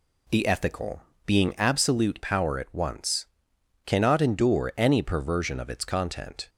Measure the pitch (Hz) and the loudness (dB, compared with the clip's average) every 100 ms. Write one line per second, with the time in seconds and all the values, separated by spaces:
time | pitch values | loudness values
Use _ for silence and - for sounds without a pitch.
0 | _ _ _ 110 107 92 - - 107 - | _ _ _ 0 2 0 0 -4 -10 -10
1 | _ _ - 101 92 - 110 139 - 120 | _ _ 2 2 2 2 0 2 0 2
2 | 110 - - 98 82 67 65 82 80 - | 0 -2 -4 -2 0 -2 -6 -4 -4 -4
3 | - - - _ _ _ _ _ - 98 | -6 -6 -6 _ _ _ _ _ -2 2
4 | 113 151 143 98 120 92 64 - 120 135 | 4 4 2 4 4 4 0 0 4 4
5 | 76 82 69 85 85 65 62 64 - 92 | 2 -2 0 -2 -2 -6 -8 -10 -4 -2
6 | 87 - - - - | -2 -6 -12 -14 -16